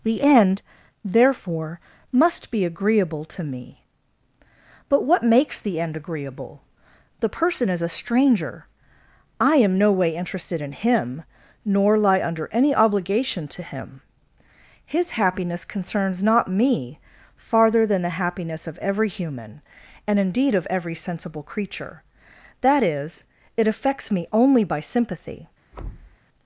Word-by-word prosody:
The 225 -1 -1
end, 225 -9 +6 0.4
therefore, 180 -8 +1 0.3
must 315 +5 +2
be 210 -6 0
agreeable 175 -3 0
to 175 +3 -8
me. 130 -4 -10 1.1
But 280 -1 +3
what 340 +2 +3
makes 240 +5 +3
the 190 -6 -4
end 165 -1 -4
agreeable? 150 -4 -8 0.6
The 225 - 0
person 330 - 0
is 175 -2 -2
a 170 - -1
stranger: 235 - +1 0.8
I 295 +3 +5
am 195 -6 +4
no 210 +1 +5
way 175 -4 +1
interested 175 -2 -5
in 140 -1 -7
him, 165 - -1 0.4
nor 205 +1 +3
lie 195 -3 +3
under 165 -2 -4
any 275 +5 +3
obligation 205 - +1
to 180 - -7
him: 135 -3 -11 0.9
His 345 +2 -1
happiness 185 -4 -1
concerns 195 -1 -3
not 220 -2 +3
me, 190 - 0 0.4
farther 225 0 +3
than 200 -4 0
the 175 +1 -3
happiness 175 -3 -4
of 160 - -9
every 205 +2 -1
human, 145 - -8 0.5
and 205 -1 +2
indeed 205 +6 +1
of 180 - 0
every 175 -3 -3
sensible 160 -3 -7
creature: 200 +6 -8 0.6
That 270 -1 +4
is, 150 0 -3 0.3
it 225 -1 +3
affects 270 +5 -1
me 180 -5 -2
only 240 +1 +5
by 150 -6 -3
sympathy. 185 +3 -4
195 Hz, 135 wpm, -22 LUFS, 165-225 Hz, 1.1 s, end